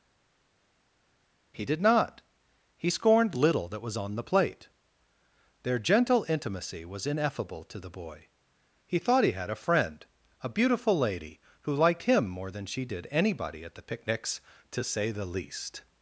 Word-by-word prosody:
He 105 - -6
did 155 - -2
not; 225 +1 +4 0.5
he 175 - -2
scorned 220 +3 +5
little 145 - +3
that 110 +3 -8
was 115 -1 -5
on 100 -1 -5
the 120 - -4
plate. 190 +5 +1 0.9
Their 125 -1 -1
gentle 240 - +4
intimacy 100 - -4
was 100 +8 -7
ineffable 145 -1 -3
to - - -12
the 90 -1 -13
boy. 80 -4 -13 0.6
He 175 - 0
thought 250 +8 +4
he - - +4
had 90 0 -6
a 110 - -3
friend, 145 - +1 0.4
a - - -5
beautiful 235 -4 +3
lady, 90 - -3 0.2
who 145 - -2
liked 170 +3 +4
him 240 - +4
more 95 +1 -8
than 100 0 -9
she 130 +7 -4
did 105 -8 -8
anybody 150 - 0
at 85 - -14
the - - -15
picnics, - - -4 0.3
to - - -3
say 105 +1 -1
the 105 -2 -5
least. 90 0 -7
125 Hz, 160 wpm, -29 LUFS, -, 0.9 s, scorned